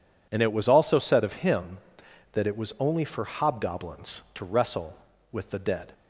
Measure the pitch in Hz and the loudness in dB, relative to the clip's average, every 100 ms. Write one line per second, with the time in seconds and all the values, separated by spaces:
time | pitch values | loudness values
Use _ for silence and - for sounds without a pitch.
0 | _ _ _ 110 113 107 104 139 156 151 | _ _ _ 0 2 2 6 6 6 2
1 | - 131 104 - 185 110 90 95 - - | 4 2 2 -2 0 0 -2 -16 -18 -20
2 | - - _ 107 104 107 107 - 139 165 | -20 -20 _ -2 0 -2 -8 -2 -2 0
3 | 147 - 104 - 151 123 104 87 87 - | -2 -6 -8 0 0 0 -4 -4 -8 -10
4 | - - - - 92 113 120 - 82 - | -12 -12 -14 -14 -2 0 0 -4 -8 -16
5 | _ _ _ 113 - 98 98 90 71 - | _ _ _ -8 -6 -4 -2 -2 -6 -20